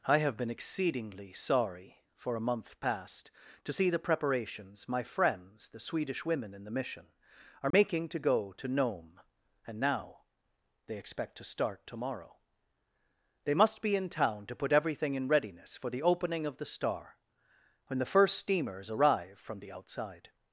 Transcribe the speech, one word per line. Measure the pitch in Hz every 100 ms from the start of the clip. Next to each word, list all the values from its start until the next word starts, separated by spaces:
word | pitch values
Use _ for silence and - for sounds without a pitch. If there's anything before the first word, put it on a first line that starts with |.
I | - 151
have | 151
been | 110 117
exceedingly | 120 - - 185 127 107 98 98
sorry | - - 131 107 90 92 - _
for | _ 131
a | 117
month | 117 120 - -
past | 131 104 95 - - - - -
to | -
see | 139 185
the | 170
preparations | 170 160 143 131 107 - 95 101 -
my | 123
friends, | 117 - 175 98 90 107 -
the | 113
Swedish | - 165 143 -
women | 165 160 107
in | 98
the | 101
Mission, | 123 123 - - _ _ - - -
are | 139
making | 180 202 165 165
to | 160
go | 139 120 101
to | - 127
Nome, | 135 127 92 82 85 _ _ _ _ -
and | 107
now | 139 123 - - _ _ _ _ _ _ -
they | 107
expect | - - 113 -
to |
start | 104 - 123 98
tomorrow. | - - 127 117 82 _ _ _ _ _ _ _ _ _ _ _
They | -
must | 147 208 -
be | 214 196
in | 185
town | 160 131 104 101
to |
put | 123 135
everything | 143 160 143 147
in | 135 131
readiness | 151 117 87 -
for | - 127
the | 123
opening | 165 175 170 165 151
of | 131
the |
"Star" | 143 - 123 90 - - _ _ _ _ _ _ _
when | 131
the | 131
first | 196 196 -
steamers | - 190 123 95 98
arrive | 110 147 107 90 98
from | - 107
the | 98
outside. | 92 - - 107 90 - _ _